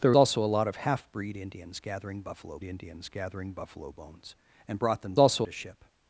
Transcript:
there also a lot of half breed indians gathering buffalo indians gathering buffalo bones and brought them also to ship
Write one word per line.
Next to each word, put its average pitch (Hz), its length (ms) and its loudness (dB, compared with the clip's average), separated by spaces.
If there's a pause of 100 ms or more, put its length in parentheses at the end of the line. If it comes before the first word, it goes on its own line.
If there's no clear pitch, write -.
there 131 120 6
also 131 280 8
a 107 40 0
lot 107 220 2
of 98 80 -6
half - 360 -2
breed 101 240 -6
indians 95 420 -12
gathering 98 440 -8
buffalo 80 420 -12
indians 90 440 -12
gathering 95 460 -8
buffalo 82 380 -12
bones 80 460 -18 (320)
and 104 100 -6
brought 113 220 0
them 95 160 -10
also 135 280 6
to 92 80 -6
ship - 320 -14 (260)